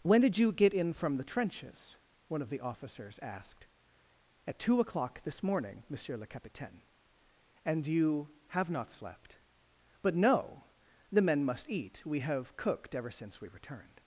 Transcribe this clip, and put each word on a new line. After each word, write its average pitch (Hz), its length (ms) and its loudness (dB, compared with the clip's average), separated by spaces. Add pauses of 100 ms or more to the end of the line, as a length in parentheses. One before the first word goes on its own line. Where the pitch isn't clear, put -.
"When 214 180 8
did 240 160 6
you 226 140 6
get 202 220 6
in 170 200 0
from 147 240 0
the 131 60 -2
trenches?" - 720 -6 (300)
one 156 140 -4
of 120 80 -6
the 135 100 -4
officers 117 640 -10
asked. 101 460 -12 (800)
"At - 100 -8
two 240 220 2
o'clock 160 420 -2
this - 220 -8
morning, 123 460 -2
Monsieur 139 280 -8
le 107 80 -8
Capitaine." 98 560 -14 (840)
"And 160 200 0
you 156 460 2 (160)
have 180 220 -2
not 127 200 -4
slept?" - 480 -14 (640)
"But 185 120 2
no. 208 500 4 (460)
The 202 120 6
men 147 220 4
must 123 240 -2
eat. - 380 -6
We 147 140 -2
have 131 360 -4
cooked - 380 -4
ever 120 160 -4
since 107 300 -14
we 101 80 -12
returned." - 460 -16 (120)